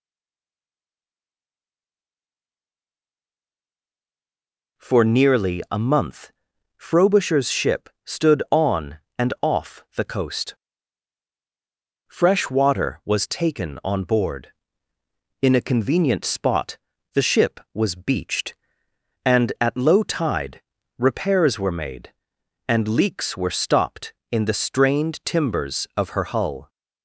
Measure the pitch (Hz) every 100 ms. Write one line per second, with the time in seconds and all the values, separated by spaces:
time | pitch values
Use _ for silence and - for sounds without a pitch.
0 | _ _ _ _ _ _ _ _ _ _
1 | _ _ _ _ _ _ _ _ _ _
2 | _ _ _ _ _ _ _ _ _ _
3 | _ _ _ _ _ _ _ _ _ _
4 | _ _ _ _ _ _ _ _ - 123
5 | 113 120 139 127 95 90 - 107 117 147
6 | 78 - - _ _ _ _ _ - 165
7 | 190 202 - 151 123 - 131 - - _
8 | - - 156 151 - 160 147 90 73 76
9 | _ - 123 - 156 101 - - _ -
10 | 107 107 78 - - - _ _ _ _
11 | _ _ _ _ _ _ _ _ _ _
12 | _ - 175 196 - 131 139 117 71 67
13 | - 104 - - 165 147 82 69 92 98
14 | 90 110 92 69 - _ _ _ _ _
15 | _ _ _ _ 135 127 - 123 104 170
16 | 156 98 - - 127 95 - - _ _
17 | _ 139 131 233 147 - _ 104 110 90
18 | 110 117 - - - _ _ _ _ _
19 | _ _ 127 127 120 - 120 127 131 196
20 | 202 - 165 87 69 - _ _ _ -
21 | 127 - 196 190 156 107 98 85 73 64
22 | - _ _ _ _ _ - 113 107 117
23 | 196 - - - 90 - - 139 85 -
24 | - _ _ 113 107 107 - 131 135 143
25 | 160 156 - 170 139 85 69 - - -
26 | 95 98 92 113 87 67 69 _ _ _